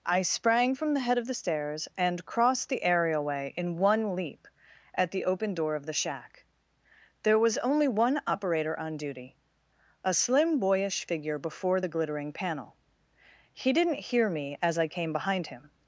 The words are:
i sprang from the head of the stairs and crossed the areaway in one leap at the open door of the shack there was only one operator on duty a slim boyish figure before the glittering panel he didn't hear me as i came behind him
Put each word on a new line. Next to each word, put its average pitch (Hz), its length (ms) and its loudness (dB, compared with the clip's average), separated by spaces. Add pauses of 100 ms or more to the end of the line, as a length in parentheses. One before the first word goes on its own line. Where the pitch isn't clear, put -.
i 180 180 2
sprang 240 500 2
from 302 220 0
the 277 40 0
head 247 200 2
of 233 80 -4
the 254 80 -4
stairs 151 600 -2
and 180 300 0
crossed 254 440 2
the - 120 -2
areaway 151 720 0
in 175 220 -2
one 202 380 2
leap 175 320 -8 (480)
at 180 160 0
the - 140 -4
open 190 280 0
door 156 220 0
of 143 100 -6
the 151 80 -6
shack - 520 -6 (800)
there 214 140 4
was 226 220 2
only 294 280 2
one 240 380 2
operator 160 540 0
on 160 180 -4
duty 131 380 -8 (680)
a 185 120 2
slim 302 440 2
boyish 196 460 0
figure 151 320 -4
before 180 440 -2
the 180 100 -2
glittering 151 420 -2
panel 151 460 -6 (760)
he 262 200 0
didn't 330 220 2
hear 233 340 0
me 143 320 -4
as 170 180 0
i 165 80 2
came 165 240 -4
behind 180 360 -2
him 135 240 -14 (160)